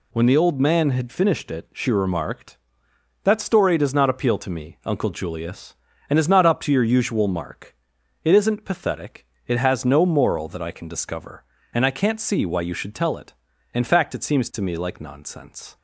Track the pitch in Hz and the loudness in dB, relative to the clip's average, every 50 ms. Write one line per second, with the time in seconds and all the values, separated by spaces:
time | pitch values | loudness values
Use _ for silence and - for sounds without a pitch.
0 | _ _ _ 117 120 123 131 151 175 175 151 131 135 147 165 170 160 147 131 127 | _ _ _ 2 4 4 4 4 4 2 2 2 0 2 2 2 2 2 0 -2
1 | 123 120 - - 190 214 151 - - - 82 82 - _ _ - - 131 110 101 | -4 -6 -2 0 0 0 0 -2 -4 -10 -10 -10 -10 _ _ -6 -2 0 2 2
2 | 98 92 90 82 78 87 120 _ - - - _ _ _ _ _ _ _ _ _ | 2 0 0 -2 -2 -4 -8 _ -12 -20 -20 _ _ _ _ _ _ _ _ _
3 | _ _ _ _ _ 190 220 220 - - 226 220 196 185 170 156 147 135 127 143 | _ _ _ _ _ 2 2 2 0 2 4 4 4 4 4 2 0 0 2 2
4 | 139 131 127 - - 123 107 95 - 98 87 82 76 76 - _ _ - 107 - | 2 2 0 0 0 0 0 0 -4 -6 -8 -8 -8 -12 -16 _ _ -6 -4 -2
5 | - 104 85 - 98 85 82 80 82 85 87 - - - _ _ _ _ _ _ | -2 -4 -4 -4 -6 -6 -4 -6 -6 -8 -10 -12 -18 -20 _ _ _ _ _ _
6 | _ _ 143 156 151 156 196 190 170 170 165 - - - 143 131 120 113 123 127 | _ _ 0 2 4 4 4 6 6 4 2 2 0 0 2 2 4 4 4 2
7 | 123 - 117 110 104 98 92 85 - - - _ - - _ _ _ _ _ _ | 2 0 0 0 0 0 0 -4 -6 -8 -16 _ -20 -20 _ _ _ _ _ _
8 | _ _ _ _ _ 156 180 208 190 220 214 202 _ - 180 - - 92 80 - | _ _ _ _ _ 4 4 4 4 2 -2 -2 _ -8 -8 -4 -4 -6 -6 -6
9 | 85 104 _ - _ _ _ _ _ - 123 120 123 131 135 123 - 123 135 151 | -10 -16 _ -20 _ _ _ _ _ -4 -2 0 2 0 0 2 0 2 4 4
10 | 180 185 160 147 127 104 87 78 78 78 85 87 85 85 - - 85 80 82 - | 4 2 2 2 2 2 2 -2 -4 -8 -8 -6 -6 -6 -8 -10 -12 -10 -8 -8
11 | - - 85 82 82 - - - _ _ _ _ _ _ - 120 123 135 131 - | -8 -6 -8 -10 -10 -14 -20 -20 _ _ _ _ _ _ -2 0 0 0 0 0
12 | 190 214 220 220 - - 214 160 107 85 82 87 87 87 85 - - 107 - - | -2 -2 -2 -4 -4 -2 0 0 0 0 -2 -2 -2 -4 -6 -6 -8 -10 -6 -4
13 | 170 160 117 73 - - _ _ _ _ _ _ _ _ - 123 123 - 170 170 | -2 -2 -2 -6 -10 -20 _ _ _ _ _ _ _ _ -4 -4 0 2 2 0
14 | 147 - - - - - 151 139 113 - - - 98 92 85 82 90 90 90 - | 0 0 -6 -10 -4 -2 0 0 0 -2 -4 -4 -4 -4 -2 -4 -4 -6 -6 -10
15 | 80 76 71 71 73 - - - 67 71 _ - - - - _ | -16 -16 -16 -16 -18 -16 -16 -16 -18 -18 _ -20 -20 -20 -20 _